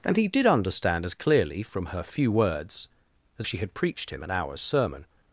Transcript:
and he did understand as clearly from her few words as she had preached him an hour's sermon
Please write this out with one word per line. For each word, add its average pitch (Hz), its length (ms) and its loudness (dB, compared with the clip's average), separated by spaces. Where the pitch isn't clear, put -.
and 190 140 2
he 220 100 2
did 254 200 2
understand 92 580 2
as 90 80 -4
clearly 95 480 2
from 92 260 -6
her 90 140 -6
few 123 300 0
words 92 560 0
as 113 100 -4
she - 100 -4
had 104 180 -6
preached - 360 -4
him 71 120 -10
an 92 80 -8
hour's 80 300 -2
sermon 82 460 0